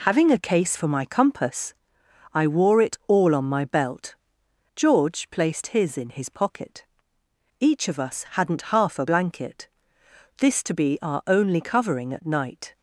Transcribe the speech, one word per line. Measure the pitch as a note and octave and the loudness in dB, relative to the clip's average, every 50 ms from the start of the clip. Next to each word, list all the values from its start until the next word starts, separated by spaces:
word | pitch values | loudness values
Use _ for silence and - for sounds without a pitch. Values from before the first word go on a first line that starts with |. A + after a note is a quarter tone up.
| - | 0
Having | G3 G3+ C#4 E4+ E4 | 2 4 4 4 4
a | C4 - | 4 2
case | - - F#3+ E3+ F3+ - - | 0 0 0 0 2 0 -4
for | - - | -4 -2
my | D3+ D3 C3+ C3+ | -2 -2 -2 -4
compass, | - - - C4 C#4+ C4+ - C3+ A#2+ - - - - _ _ _ _ _ _ _ _ _ _ - - _ | -2 2 2 2 2 2 0 -4 -4 -4 -8 -12 -12 _ _ _ _ _ _ _ _ _ _ -20 -6 _
I | D#3 D#3 | 0 0
wore | D3+ D3+ E3+ F#3 G3+ G#3+ A3+ | 2 2 2 4 4 4 4
it | A3 - - _ _ | 2 0 -2 _ _
all | - G3+ G3+ F#3 E3+ D3+ | 2 4 4 6 4 2
on | C#3 C3+ | 2 0
my | C3+ C#3 C#3 C#3 | -2 -2 -2 -2
belt; | - - D#3 C#3 B2 C3 - - - - _ _ _ _ _ _ _ _ _ _ _ _ | 0 0 0 0 0 -4 -10 -16 -20 -20 _ _ _ _ _ _ _ _ _ _ _ _
George | - - D#4 C#4 F3 C#3+ D#3+ - - - _ | 0 2 4 4 4 4 0 -2 -8 -14 _
placed | - - E3 D#3+ D3+ - - | -4 -2 -2 -2 -2 -6 -12
his | - - A3+ G3 D#3 - | -4 -2 -2 -2 0 -4
in | C#3+ A#2+ A#2+ | -8 -10 -8
his | - C#3 B2+ | -10 -12 -12
pocket. | - _ - G3+ G3 _ - - - _ - _ _ _ _ _ _ _ _ _ _ _ _ _ _ _ _ | -12 _ -4 -4 -4 _ -10 -16 -14 _ -20 _ _ _ _ _ _ _ _ _ _ _ _ _ _ _ _
Each | B3+ D4+ D4+ - - | 2 2 2 0 -2
of | - D3+ C#3+ | -6 -4 -4
us | C3 C3 - - - - | -6 -6 -6 -12 -14 -6
hadn't | - - F#3 E3+ E3+ - - - - | -2 -2 0 0 -2 -4 -2 0 2
half | A3 G#3 E3 - | 2 2 2 0
a | - | -4
blanket, | C3+ C#3 E3+ F3 F#3 F3 - - C3 - - - - _ _ _ _ _ _ _ _ _ _ - _ _ _ - | -2 0 2 0 0 -2 -6 -8 -12 -12 -12 -18 -20 _ _ _ _ _ _ _ _ _ _ -20 _ _ _ 0
this | C4 C#4 - - | 0 2 2 0
to | - - | -6 -6
be | F3 E3 D3+ C#3 C#3+ - | -4 -2 0 -2 -2 -4
our | - D#3+ C#3+ D3 _ | -4 -6 -6 -6 _
only | - F#3+ G3 G#3 F#3+ F3 E3 | 0 0 2 2 0 0 -2
covering | E3 - - A#3+ A#3+ G#3+ D3 B2 B2 B2+ | -2 0 -2 -2 0 0 -4 -4 -4 -8
at | C3 - - | -10 -8 -6
night. | D#3+ D#3 D3 C3+ A#2+ - _ - - _ _ | -4 -4 -4 -4 -6 -10 _ -20 -20 _ _